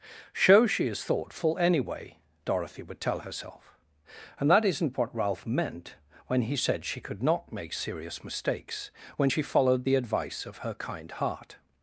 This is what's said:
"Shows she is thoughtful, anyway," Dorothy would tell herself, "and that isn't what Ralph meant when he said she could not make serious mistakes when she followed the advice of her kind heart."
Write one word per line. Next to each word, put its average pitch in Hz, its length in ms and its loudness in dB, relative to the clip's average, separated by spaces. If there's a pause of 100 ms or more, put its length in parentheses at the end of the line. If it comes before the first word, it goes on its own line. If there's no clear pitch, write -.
(320)
"Shows 214 380 6
she 143 160 0
is 107 160 -4
thoughtful, 151 540 0
anyway," 127 600 0 (280)
Dorothy 92 380 -2
would 90 160 -12
tell 101 200 0
herself, - 560 -12 (640)
"and 143 100 4
that 208 160 8
isn't 165 320 0
what 120 180 0
Ralph 101 300 0
meant 113 500 -4 (320)
when 131 160 2
he 123 120 -2
said 110 300 0
she - 160 -6
could 98 200 -8
not 156 300 0
make 87 220 -6
serious 85 500 -6
mistakes - 680 -6 (260)
when 139 140 4
she 143 140 0
followed 131 440 4
the 135 120 4
advice 107 500 -2
of 107 140 -12
her 113 140 -4
kind 82 380 -8
heart." - 460 -6 (240)